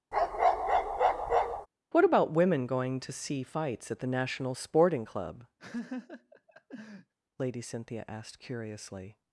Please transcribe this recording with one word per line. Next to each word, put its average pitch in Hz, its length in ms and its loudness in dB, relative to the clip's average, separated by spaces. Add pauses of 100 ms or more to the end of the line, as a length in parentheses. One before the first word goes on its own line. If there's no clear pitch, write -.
(1900)
"What 349 120 8
about 254 260 4
women 160 340 4
going 127 360 -2
to - 120 -12
see 139 300 -6
fights 147 480 -6
at 113 80 -4
the 127 80 -4
National 127 480 -2
Sporting 156 500 4
Club?" 98 440 -8 (1900)
Lady 123 220 -4
Cynthia 117 460 -10
asked 110 320 -12
curiously. 107 760 -10 (160)